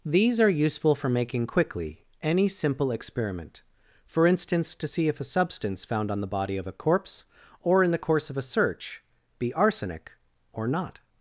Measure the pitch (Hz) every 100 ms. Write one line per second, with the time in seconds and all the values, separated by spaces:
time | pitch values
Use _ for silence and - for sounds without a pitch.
0 | 160 165 226 233 220 156 151 - 156 143
1 | 135 123 120 123 113 - 160 90 80 78
2 | _ _ 156 175 196 - 151 131 139 113
3 | - - 107 90 80 - _ _ _ _
4 | _ 165 170 180 - 170 160 - 147 -
5 | 156 147 135 185 175 - 104 95 - 110
6 | 107 101 98 101 95 98 92 - 156 185
7 | - - _ _ - - 170 190 180 170
8 | - 156 - 135 131 - 143 85 - -
9 | _ _ _ _ 120 156 214 - 95 80
10 | - _ _ _ _ - 113 160 180 -
11 | _ _